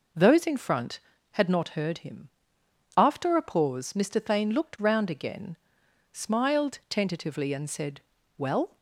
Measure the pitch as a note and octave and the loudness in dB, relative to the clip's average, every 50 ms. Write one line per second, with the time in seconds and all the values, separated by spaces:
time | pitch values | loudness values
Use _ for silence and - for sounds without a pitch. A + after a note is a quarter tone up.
0 | _ _ _ E3 F3 A3 D4+ E4+ - E4 D4 B3 - - D#3+ B2 A#2+ A#2+ - - | _ _ _ 6 8 8 8 8 4 0 -2 -2 -2 -2 -2 -2 -2 -6 -12 -14
1 | _ _ _ _ _ _ - - G3 E3+ F#3 F3 D#3+ - - D#3+ D3+ D#3+ E3+ - | _ _ _ _ _ _ 0 0 2 2 2 0 0 -2 -6 -4 -4 -4 -6 -8
2 | - D3 - B2 - - _ _ _ _ _ _ _ _ _ _ _ _ - F3+ | -12 -16 -16 -16 -18 -20 _ _ _ _ _ _ _ _ _ _ _ _ 4 6
3 | G3+ C#4+ D4 - - F4 E4+ E4 - - - F3 D3+ C#3 B2+ B2+ C3 - - G3 | 6 6 4 0 -2 0 0 0 -2 0 0 0 0 0 -2 -6 -8 -6 -4 -4
4 | G3+ - - A3 - - G#3+ G#3 G#3+ G#3+ A3 C#4+ E4 _ - - G#3 G#3+ A3 A3 | -4 -2 -2 -4 -2 0 0 0 0 0 -2 -2 -4 _ -8 -2 0 2 2 2
5 | G#3+ F3+ D3+ - - A2+ - - - - E3 _ _ _ _ _ _ _ _ _ | 0 -2 -4 -6 -6 -8 -8 -8 -10 -12 -14 _ _ _ _ _ _ _ _ _
6 | _ _ _ - - - A3 A#3 B3 C4+ D4+ D4 D4 C#4 - - _ _ - G#3+ | _ _ _ -14 -4 -2 0 0 2 2 2 0 0 -2 -6 -10 _ _ -2 -2
7 | G3+ F#3 F3 D#3 - E3 C#3 D3+ D3 C#3 C#3 C#3 D3+ D3 - - D3+ C#3+ C#3 - | 0 0 -2 -6 -6 -6 -4 -4 -4 -2 -4 -4 -6 -8 -6 -6 -8 -8 -8 -12
8 | _ _ _ _ _ _ _ - C#3 C3+ D3+ A3+ E4 - _ _ | _ _ _ _ _ _ _ -6 -4 -2 0 -2 -2 -4 _ _